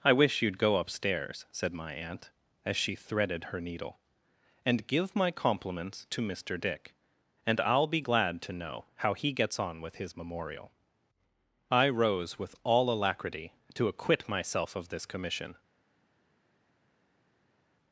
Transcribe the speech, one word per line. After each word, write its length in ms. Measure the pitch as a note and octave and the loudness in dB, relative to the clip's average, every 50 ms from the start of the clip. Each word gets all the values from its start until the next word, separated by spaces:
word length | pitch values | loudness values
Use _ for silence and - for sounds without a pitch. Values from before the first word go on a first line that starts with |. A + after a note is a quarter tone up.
| - | 8
'I 100 | D3 B2+ | 8 8
wish 280 | B2+ D3 C3+ - - | 8 8 6 6 2
you'd 160 | B2 G#2+ F#2+ | 0 0 2
go 200 | - A2+ G#2+ G#2 | 4 4 4 4
upstairs,' 680 | F2+ E2 - - - - G2 F#2 D#2+ C#2 - - - - _ | 4 2 0 -6 -4 0 0 0 0 -2 -6 -10 -14 -14 _
said 220 | - - - F2 E2+ | -8 -4 -4 -4 -4
my 200 | E2 D#2+ D#2+ C#2 | -4 -8 -8 -8
aunt, 380 | D2 E2 E2 F#2+ A#2 - - _ _ _ _ _ _ _ | -8 -8 -8 -10 -10 -12 -18 _ _ _ _ _ _ _
as 100 | G2 G2+ | -2 -2
she 200 | - - - G2 | 0 -2 -2 -4
threaded 500 | - - - A2+ G#2+ G#2 F#2 F2+ E2 - | -8 -8 -2 2 2 2 2 0 -4 -4
her 160 | - - F2+ | -6 -8 -6
needle, 380 | E2+ F2 E2+ E2 E2 - - _ _ _ _ _ _ _ _ _ _ _ _ _ _ | -6 -6 -6 -6 -8 -8 -10 _ _ _ _ _ _ _ _ _ _ _ _ _ _
'and 220 | B2+ A#2+ A2+ G#2+ | 2 2 2 0
give 280 | - C3 D#3 F#3 F#3 - | 0 0 0 0 0 0
my 140 | G#3 F#3+ F3+ | 0 0 0
compliments 800 | E3+ - - C3 G#2 F#2 - G2 F2+ E2+ F2 F#2+ - - - _ | 0 2 2 2 2 2 -2 -6 -4 -4 -6 -6 -10 -12 -10 _
to 100 | - - | -4 -4
Mister 360 | A#2 G2+ F2+ - - - F#2+ | -2 -2 -4 -6 -6 -6 -6
Dick, 380 | F2 - G2 D#2 - _ - _ _ _ _ _ _ _ _ _ _ _ | -2 -2 -2 -4 -4 _ -20 _ _ _ _ _ _ _ _ _ _ _
and 120 | A2+ A2 A2+ | 0 0 2
I'll 260 | - G#2 A#2+ C3+ D#3 | 2 4 4 4 4
be 140 | D3+ D#3+ D#3+ | 2 0 -2
glad 420 | C#3 - A#2+ A#2 G2+ F2 E2+ E2+ - | 0 2 2 4 4 2 -2 -4 -8
to 100 | - F#2 | -8 -8
know 320 | F2 E2+ D2+ C2 A1+ - _ _ | -8 -6 -8 -8 -10 -12 _ _
how 160 | - - G#2+ G2 | -2 0 0 0
he 180 | - - D3 | 0 -2 -2
gets 280 | C3+ B2+ A2+ G#2+ - - | 0 0 0 0 0 -4
on 220 | G2+ F2 E2 D#2+ | -4 -4 -4 -8
with 140 | D#2+ E2 - | -10 -10 -8
his 220 | - G2 F2 - | -8 -8 -8 -8
Memorial.' 560 | E2+ E2+ E2+ E2+ E2+ E2 D2+ D2 B1+ G1+ - _ _ _ _ _ _ _ _ _ _ _ _ _ _ _ _ _ _ _ _ | -10 -10 -8 -6 -6 -6 -8 -8 -12 -14 -16 _ _ _ _ _ _ _ _ _ _ _ _ _ _ _ _ _ _ _ _
I 180 | B2+ B2 C3 C#3+ | 4 4 6 4
rose 480 | B2+ A2+ A#2 A2 G2 F2+ F2 E2+ - | 4 4 4 4 4 2 -2 -4 -6
with 180 | - G2 F2+ - - _ | -8 -8 -10 -10 -8 _
all 280 | B2 A#2 B2 B2+ B2 | 4 4 4 4 2
alacrity, 600 | A#2 G#2+ G2+ F#2+ F2+ - - F2+ - D#2+ D#2+ - _ _ _ _ - | 0 2 2 0 0 0 -4 -6 -6 -6 -12 -12 _ _ _ _ -2
to 120 | - A#2+ | 0 0
acquit 420 | G2+ - - - - E3 - - - | 0 0 -2 2 2 2 2 2 -4
myself 460 | G#2 F#2+ F2 - - F#2+ E2 - - | -4 -2 -2 -2 -2 -2 -2 -2 -4
of 140 | F#2+ E2 - | -8 -8 -6
this 160 | F2 E2 - | -8 -8 -8
commission. 520 | - - F#2 F2+ E2+ - - D#2 D2 - - _ _ _ _ _ _ _ _ _ _ _ _ _ _ _ _ _ _ _ _ _ _ _ _ _ _ _ _ _ _ _ _ _ _ _ _ _ _ _ _ _ _ _ _ _ _ | -8 -8 -6 -4 -4 -6 -6 -8 -12 -14 -18 _ _ _ _ _ _ _ _ _ _ _ _ _ _ _ _ _ _ _ _ _ _ _ _ _ _ _ _ _ _ _ _ _ _ _ _ _ _ _ _ _ _ _ _ _ _